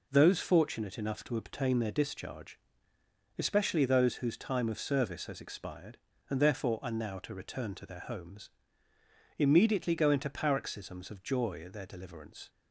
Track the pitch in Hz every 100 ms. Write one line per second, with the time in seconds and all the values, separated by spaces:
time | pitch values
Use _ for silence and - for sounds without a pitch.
0 | _ 139 160 185 - 175 156 - 104 -
1 | 107 107 - 117 - - 135 123 113 107
2 | 147 - - 78 - - _ _ _ _
3 | _ _ _ - 139 208 196 165 127 131
4 | 127 - 120 - - 131 113 110 - 139
5 | 107 85 - 95 82 - 87 80 92 123
6 | _ _ _ 131 147 135 127 113 131 113
7 | 110 95 - 95 - - 113 92 - 90
8 | - 107 85 101 - _ _ _ _ _
9 | _ _ _ - 143 156 214 202 - 170
10 | 151 143 139 - 151 135 - - - 92
11 | 87 98 - 127 117 80 87 104 95 92
12 | 90 82 78 - - _ _